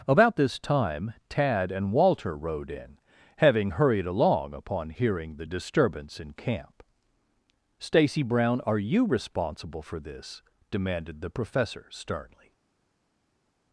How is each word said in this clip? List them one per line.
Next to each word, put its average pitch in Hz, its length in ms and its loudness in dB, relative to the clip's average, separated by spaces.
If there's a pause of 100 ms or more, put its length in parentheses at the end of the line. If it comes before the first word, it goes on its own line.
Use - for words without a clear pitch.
About 214 280 6
this 139 220 2
time 107 560 0 (160)
Tad 110 420 0
and 95 200 -2
Walter 139 440 2
rode 73 360 -6
in, 65 260 -12 (400)
having 113 340 6
hurried 110 360 2
along 90 460 2
upon 80 360 -6
hearing 80 480 -2
the 80 80 -8
disturbance 85 760 -2
in 76 100 -12
camp. - 500 -8 (960)
"Stacy 156 420 2
Brown, 120 400 0
are 107 160 0
you 147 280 0
responsible 85 760 -4
for 85 180 -10
this?" - 420 -16 (300)
demanded 87 480 -4
the 85 100 -8
Professor - 640 -4
sternly. - 560 -12 (1300)